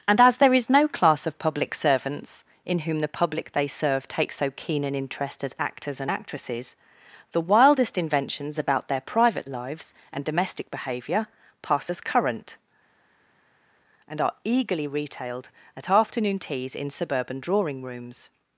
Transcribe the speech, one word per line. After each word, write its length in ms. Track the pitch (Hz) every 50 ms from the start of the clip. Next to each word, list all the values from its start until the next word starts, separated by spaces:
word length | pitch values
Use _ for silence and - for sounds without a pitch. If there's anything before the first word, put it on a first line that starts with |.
| _
And 120 | - 208 214
as 180 | 247 254 240
there 160 | - 277 262 254
is 160 | 254 226 -
no 180 | 262 285 302
class 400 | 302 - - - 160 156 151 -
of 100 | 160 -
public 380 | _ - 160 139 147 143 - -
servants 680 | - - 151 135 127 - 135 147 - - - - - - _ _ _ _
in 140 | - 180 170
whom 200 | 147 160 160 156
the 80 | 151
public 440 | 151 - - 175 165 156 156 - -
they 160 | - 147 143
serve 400 | 143 - - 156 147 135 135 -
take 240 | _ - - 156 -
so 180 | - - 147 139
keen 340 | - - - - 156 147 143
an 120 | 139 139
interest 480 | 139 135 131 - - 143 135 - - -
as 120 | 131 - -
actors 400 | 147 - - - - 147 139 131
and 120 | 135 139
actresses, 680 | 190 214 214 - - 139 - - 120 117 131 - - _ _ _ _ _ _ - - - _ _
the 100 | - 170
wildest 560 | 165 170 202 226 254 285 294 262 247 - -
inventions 600 | 185 165 156 151 143 139 131 - - 143 151 147
about 300 | 151 147 - 139 - -
their 140 | - 139 131
private 460 | _ - - 226 233 240 180 - -
lives 460 | 139 135 123 123 131 156 160 - - - - _ _
and 120 | - 139 135
domestic 460 | 156 151 165 190 - - - - _
behaviour 580 | - 131 - 135 123 123 - - 165 208 214 _ _ _ _ _ _ _
pass 300 | - - 147 143 - -
as 100 | 175 -
current, 580 | - - - 254 175 131 113 110 - - - _ _ _ _ _ _ _ _ _ _ _ _ _ _ _ _ _ _ _ _ _ _ _ _ _ _ _ _ _ _ _
and 120 | 151 151
are 140 | 143 - - _
eagerly 440 | _ 220 240 262 247 - 190 160 147
retailed 640 | 143 139 147 147 143 - - 135 123 123 127 123 - _ _ - - _
at 140 | - - -
afternoon 480 | 190 208 226 - - 240 214 202 196 190
teas 360 | - - 151 127 127 131 -
in 160 | 139 143 143
suburban 480 | - - 175 - 139 127 123 - 135 135
drawing 420 | 127 170 190 208 196 151 139 131
rooms. 480 | 131 127 123 123 120 123 120 - - - _ _ _ _ _